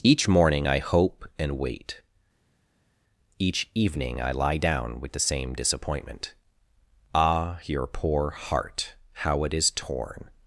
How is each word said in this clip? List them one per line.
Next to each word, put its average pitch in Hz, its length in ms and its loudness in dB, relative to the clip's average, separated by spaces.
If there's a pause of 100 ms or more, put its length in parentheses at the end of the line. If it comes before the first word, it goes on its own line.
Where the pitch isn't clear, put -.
Each - 240 6
morning 80 400 6
I 69 120 4
hope - 480 2 (120)
and 71 200 -2
wait. 64 420 -8 (1400)
Each 92 380 -2
evening 76 460 -2
I 64 100 -2
lie 69 260 0
down 64 440 -2
with - 120 -10
the - 60 -8
same 65 340 -2
disappointment. - 800 -6 (800)
Ah, 82 520 2
your 69 200 -4
poor 73 460 -2
heart, - 640 -6 (180)
how 73 300 0
it 78 100 -2
is 80 160 0
torn - 600 -8 (160)